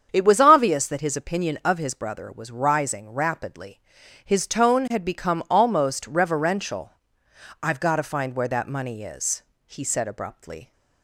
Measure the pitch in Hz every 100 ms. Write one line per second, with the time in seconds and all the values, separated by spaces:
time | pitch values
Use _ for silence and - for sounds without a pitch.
0 | _ 185 196 202 277 311 233 143 - 143
1 | 151 139 - 170 170 147 - 175 147 -
2 | 98 101 101 101 113 120 143 147 135 104
3 | 107 120 160 156 98 85 98 - _ _
4 | - - - 196 - 208 233 254 262 233
5 | 175 175 180 165 - 185 240 185 139 -
6 | - 160 175 156 156 196 - 98 76 _
7 | _ _ _ _ - - 151 160 170 156
8 | 147 147 131 127 123 123 - 139 127 110
9 | 101 67 - - _ _ _ - 139 127
10 | 107 101 98 - - 80 - _ _ _